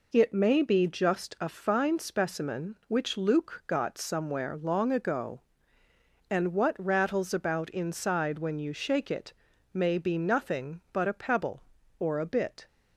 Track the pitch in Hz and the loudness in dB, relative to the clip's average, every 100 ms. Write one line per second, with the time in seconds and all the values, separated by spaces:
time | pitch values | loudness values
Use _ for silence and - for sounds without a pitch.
0 | _ 240 - 196 202 285 285 190 180 - | _ 4 4 4 4 4 4 4 2 2
1 | 180 185 - - 165 - - 220 294 320 | 2 2 -6 -8 -8 -2 0 2 2 0
2 | - - 185 - 147 120 170 220 _ 233 | -2 -2 -2 -2 -4 -4 -8 -12 _ -2
3 | 254 - 190 302 - - - 156 120 - | -2 -2 4 2 2 -16 -4 -2 -2 -6
4 | - 165 156 139 131 151 160 180 233 254 | -6 -4 -2 -4 -4 -6 -2 0 2 0
5 | - 139 117 120 _ _ _ _ _ _ | 0 -2 -4 -10 _ _ _ _ _ _
6 | _ _ _ 190 180 180 269 - 190 190 | _ _ _ 0 0 2 0 0 0 2
7 | 190 196 185 185 170 160 165 185 170 170 | 2 0 0 -2 0 -2 -2 -2 -2 -2
8 | 202 175 151 151 160 151 147 147 - 277 | -2 0 0 -2 -4 -4 -6 -6 0 -2
9 | - 156 - _ _ _ _ 185 175 175 | 0 -6 -6 _ _ _ _ 0 2 2
10 | 180 170 170 247 - 147 135 165 _ 196 | 0 0 2 0 0 -6 -6 -12 _ -2
11 | 185 202 - 233 147 - - _ _ _ | -2 -2 -2 0 0 -6 -18 _ _ _
12 | 165 151 165 247 165 - - _ _ | -2 -2 0 0 -2 -8 -20 _ _